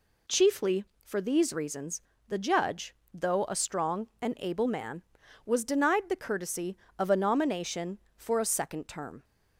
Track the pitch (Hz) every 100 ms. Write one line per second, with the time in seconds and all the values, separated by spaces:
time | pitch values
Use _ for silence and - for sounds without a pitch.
0 | _ _ - - 381 - 196 185 208 _
1 | - 208 196 294 320 160 147 143 147 -
2 | _ _ _ 202 208 370 170 175 - _
3 | _ 175 180 185 - 190 - 185 156 180
4 | 220 _ 240 240 185 170 247 180 113 190
5 | _ _ - - - 240 226 285 285 392
6 | 381 - - 196 175 - 175 196 - -
7 | 190 190 196 254 302 180 175 175 175 196
8 | _ _ - 226 220 - 143 156 151 -
9 | 135 101 _ _ _